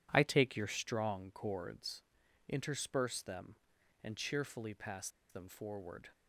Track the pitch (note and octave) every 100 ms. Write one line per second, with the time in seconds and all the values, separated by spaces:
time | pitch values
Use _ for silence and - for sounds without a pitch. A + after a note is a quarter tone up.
0 | - - C#3+ D3 B2+ - G#2 - - A2+
1 | A2 G2 F#2+ - G#2+ F#2+ F#2 A2 - -
2 | _ _ _ _ - C#3 C#3 C#3 - C#3
3 | B2 - - F#2 G2 G#2+ _ _ _ _
4 | A2+ G#2+ - D3 C#3 - A2 G2+ G#2+ F#2+
5 | - _ _ F#2+ F2+ - G#2+ G#2 F2 -
6 | - _